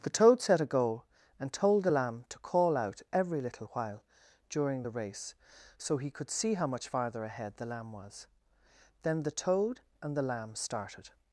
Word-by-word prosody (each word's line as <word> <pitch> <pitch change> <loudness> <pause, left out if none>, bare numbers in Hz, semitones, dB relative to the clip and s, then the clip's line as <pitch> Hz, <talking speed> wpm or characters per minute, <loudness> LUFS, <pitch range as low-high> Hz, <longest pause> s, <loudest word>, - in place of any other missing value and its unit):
The - - -2
toad 235 +3 +9
set 190 -8 +6
a 155 - +2
goal 120 -3 +1 0.3
and 135 0 -6
told 200 +3 +5
the 180 - +4
lamb 125 -5 +1
to - - -12
call 175 -3 +3
out 100 -3 -3
every 175 -5 +1
little 120 -3 -8
while 110 -3 -5 0.5
during 140 -4 -1
the 120 -1 -6
race 105 -4 -7 0.5
so 155 - 0
he 140 +1 -6
could 145 -1 -10
see 220 - +1
how 170 -7 +1
much 125 -3 -5
farther 120 -3 -3
ahead 110 -2 -8
the 120 - -8
lamb 115 -1 -8
was. 100 -1 -14 0.8
Then 160 -1 0
the 150 0 -2
toad 195 +10 +1 0.2
and 150 -1 -5
the 145 - +2
lamb 115 -4 -4
started. - - -6
135 Hz, 190 wpm, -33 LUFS, 115-165 Hz, 0.8 s, toad